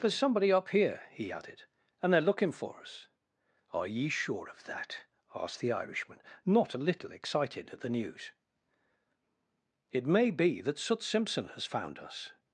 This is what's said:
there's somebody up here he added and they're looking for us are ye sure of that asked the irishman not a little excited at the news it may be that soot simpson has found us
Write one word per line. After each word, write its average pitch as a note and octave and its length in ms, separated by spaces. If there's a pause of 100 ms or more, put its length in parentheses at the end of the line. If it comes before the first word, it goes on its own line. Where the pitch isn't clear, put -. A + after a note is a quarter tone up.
there's G#3+ 140
somebody G#3 360
up F#3 180
here F#3 420
he G2 200
added - 340 (360)
and F#3 100
they're E3+ 100
looking F#3+ 300
for - 300
us - 240 (680)
are F2 140
ye A#2 240
sure G2+ 400
of - 160
that - 400 (320)
asked - 240
the A#2+ 140
irishman - 480 (240)
not G3 320
a B2+ 40
little D3 320
excited - 600
at - 100
the A#2+ 80
news A#2 420 (1600)
it B2 140
may G#3+ 260
be D#3+ 300
that - 180
soot - 240
simpson G#3 460
has - 160
found F2 380
us - 320 (200)